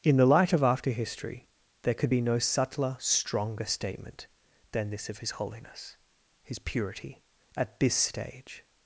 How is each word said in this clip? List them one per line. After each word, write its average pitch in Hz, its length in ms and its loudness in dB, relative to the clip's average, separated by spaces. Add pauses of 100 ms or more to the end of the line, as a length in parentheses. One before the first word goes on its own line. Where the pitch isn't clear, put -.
In 143 140 6
the 131 80 10
light 160 260 6
of 147 120 4
after 127 260 2
history - 580 -6 (360)
there 123 100 2
could 120 180 0
be 123 140 2
no 117 160 2
subtler, 131 600 -2
stronger 107 680 -2
statement - 640 -6 (460)
than 104 180 -2
this - 180 -6
of 104 100 -10
his - 140 -6
holiness, - 640 -10 (460)
his - 160 -8
purity, - 640 -6 (340)
at - 240 -6
this 127 140 4
stage. - 720 -6 (200)